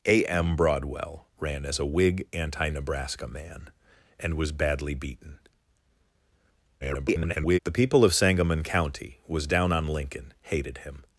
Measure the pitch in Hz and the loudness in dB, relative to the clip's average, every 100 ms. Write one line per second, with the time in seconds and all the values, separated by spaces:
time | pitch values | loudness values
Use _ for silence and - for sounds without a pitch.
0 | - 110 - 87 85 82 82 69 69 - | 4 4 4 0 2 2 2 2 -4 -8
1 | - - _ _ 76 71 71 69 73 78 | -10 -12 _ _ -6 -6 -6 -4 0 4
2 | 92 92 - 82 78 - 78 73 69 71 | 4 2 -4 -6 -6 -2 -4 -2 -4 -6
3 | 67 - 62 69 76 - - _ _ _ | -6 -8 -10 -10 -12 -14 -18 _ _ _
4 | _ - 85 78 78 73 76 71 73 69 | _ -8 -4 -2 -2 0 0 0 -4 -6
5 | 71 60 76 71 _ _ _ _ _ _ | -8 -12 -18 -20 _ _ _ _ _ _
6 | _ _ _ _ _ _ _ _ 67 67 | _ _ _ _ _ _ _ _ -6 -2
7 | 69 80 85 78 80 90 - 85 127 143 | 0 0 0 0 4 2 2 0 6 8
8 | 107 - 95 90 85 80 76 90 76 - | 6 6 4 4 2 0 0 0 0 -6
9 | - - - 80 73 87 90 82 78 76 | -14 -18 -6 -4 0 2 2 0 -2 -4
10 | 69 - 67 - - 80 65 64 73 67 | -6 -10 -16 -20 -6 -4 -4 -12 -16 -16
11 | - | -20